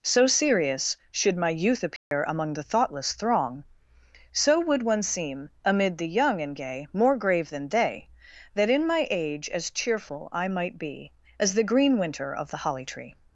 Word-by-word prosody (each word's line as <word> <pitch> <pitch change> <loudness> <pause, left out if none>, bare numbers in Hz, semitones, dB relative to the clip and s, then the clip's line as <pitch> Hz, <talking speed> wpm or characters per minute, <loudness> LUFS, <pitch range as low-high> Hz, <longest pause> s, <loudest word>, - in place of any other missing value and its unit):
So, 245 0 +6
serious 220 - +3
should 195 -3 +2
my 170 -1 +1
youth 200 +8 0
appear 145 -3 -3
among 155 -1 -3
The 150 0 -7
thoughtless 145 - 0
throng; 205 - -1 0.7
So 300 +3 +4
would 295 -5 +1
one 220 -2 +1
seem, 150 -6 -4
amid 195 -3 +2
the 165 - -3
young 230 - +2
and 145 -1 -6
gay, 135 0 -8
More 245 +8 +4
grave 180 - 0
than 140 -1 -8
they; - - 0 0.5
That 210 +3 +3
in 295 +5 +3
my 330 -3 +1
age 150 -4 -3
as 175 -1 -3
cheerful 215 -11 -3
I 175 +2 -2
might 180 -2 -4
be 145 - -10 0.3
As 205 -2 +3
the 225 +2 +3
green 260 +4 +4
winter 140 -6 -4
of 150 -1 -7
the - - -8
holly 135 -4 -3
tree. - - -12
180 Hz, 180 wpm, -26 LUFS, 150-230 Hz, 0.7 s, So